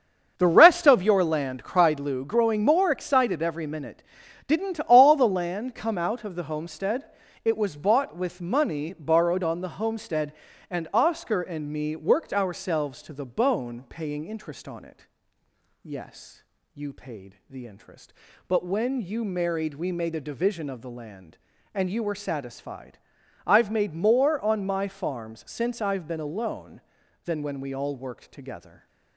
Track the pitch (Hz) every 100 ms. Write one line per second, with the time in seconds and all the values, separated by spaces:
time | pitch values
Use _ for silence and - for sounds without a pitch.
0 | _ _ _ _ 180 170 220 - 302 240
1 | 190 196 165 156 135 127 - 185 165 143
2 | 143 131 143 233 226 214 214 330 381 277
3 | - 269 247 160 165 156 156 156 131 -
4 | _ - - - - 311 392 359 - 247
5 | 277 302 233 185 175 190 247 - 226 196
6 | 175 240 208 175 147 151 170 - 196 247
7 | - _ _ _ 226 220 202 147 175 240
8 | 277 170 180 - 175 254 269 147 151 -
9 | 135 160 170 180 170 170 180 135 226 226
10 | - 156 147 - - - - 175 165 214
11 | 302 320 - 196 180 160 147 151 151 156
12 | 156 294 - 202 190 170 - 156 147 131
13 | - 139 131 117 262 190 120 120 123 -
14 | 156 147 165 214 - 135 - 113 69 -
15 | _ _ _ _ _ _ _ _ 156 139
16 | - - - - _ _ _ 143 143 -
17 | 139 110 95 _ _ 135 120 98 - -
18 | - _ - - _ 175 175 202 247 269
19 | 175 220 214 180 175 165 160 143 180 175
20 | 170 156 135 123 190 170 147 127 127 120
21 | 113 95 87 _ _ _ _ 208 185 214
22 | 208 202 - 156 123 - - 95 62 _
23 | _ _ _ _ - 208 196 220 202 160
24 | 202 247 277 311 214 214 196 196 196 -
25 | 165 127 113 113 - - 240 240 202 196
26 | 156 160 147 180 233 110 85 95 _ _
27 | _ _ - 160 147 139 135 135 143 131
28 | 127 120 - - 131 95 85 90 _ _
29 | _